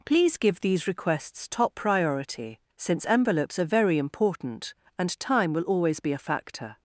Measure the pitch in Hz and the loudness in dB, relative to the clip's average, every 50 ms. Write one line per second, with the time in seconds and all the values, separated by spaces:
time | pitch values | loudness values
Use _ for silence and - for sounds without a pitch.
0 | _ - 294 339 349 339 - - - 208 180 - - 196 185 170 - - 180 - | _ 2 4 4 4 4 2 2 2 0 2 2 0 0 0 0 0 -4 -6 -2
1 | - 175 160 151 - - _ - - - - - 240 - _ - - 214 196 190 | 0 0 0 0 -2 -12 _ -16 -14 -10 0 0 0 0 _ -4 -2 0 2 2
2 | 170 156 139 139 139 - - - 117 110 113 _ _ _ _ - - - 175 170 | 2 2 0 -2 -4 -8 -10 -10 -10 -12 -12 _ _ _ _ -10 -2 -2 -2 -2
3 | - - 226 247 247 233 180 151 147 - - - 180 156 220 226 220 190 160 151 | 2 2 2 4 4 4 2 2 0 -2 -2 -2 0 2 2 4 4 4 2 2
4 | 139 143 - - 214 202 165 - - 127 113 110 - - - _ _ _ _ - | 0 -2 0 0 0 0 0 -2 -8 -8 -8 -8 -10 -14 -14 _ _ _ _ -4
5 | 180 175 - _ - - 269 240 190 165 151 165 170 190 196 180 170 160 156 - | -4 -4 -4 _ -2 0 2 2 2 2 0 0 0 0 0 2 2 0 0 0
6 | - 151 143 143 - - 151 - _ - - - 123 110 95 _ _ _ _ | -2 -4 -4 -2 -2 -4 -4 -4 _ -12 -14 -12 -12 -12 -14 _ _ _ _